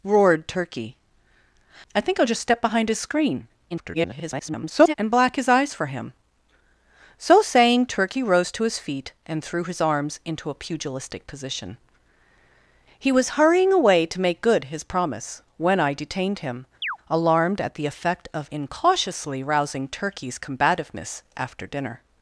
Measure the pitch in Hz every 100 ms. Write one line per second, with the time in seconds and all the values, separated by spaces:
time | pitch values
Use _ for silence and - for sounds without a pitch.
0 | 190 208 190 160 160 185 175 127 113 -
1 | _ _ _ _ _ _ _ - - 208
2 | 294 381 254 226 - 233 226 226 220 220
3 | - 302 285 127 113 _ _ 170 - 165
4 | 170 135 160 139 - 113 156 - 311 302
5 | 214 247 254 277 254 254 285 - 143 131
6 | 120 _ _ _ _ _ _ _ _ _
7 | - _ - 370 427 254 240 247 247 -
8 | 190 269 240 175 175 - 226 - - 269
9 | - _ - 160 - 170 175 170 160 147
10 | 147 - - 156 156 139 - 160 147 131
11 | - - - 139 135 - 92 107 _ _
12 | _ _ _ _ _ _ _ _ _ _
13 | 269 254 247 - 311 349 370 381 240 175
14 | 165 180 180 170 233 196 131 156 - 185
15 | 175 113 - - _ - 165 190 147 147
16 | 151 196 190 202 143 123 131 _ - -
17 | _ 165 165 165 170 202 - - 147 -
18 | 170 180 - 156 143 151 143 - 339 370
19 | - - 147 135 135 151 143 143 135 -
20 | 202 - 131 - - 131 147 170 151 87
21 | - - _ - 123 - 92 143 131 117
22 | _ _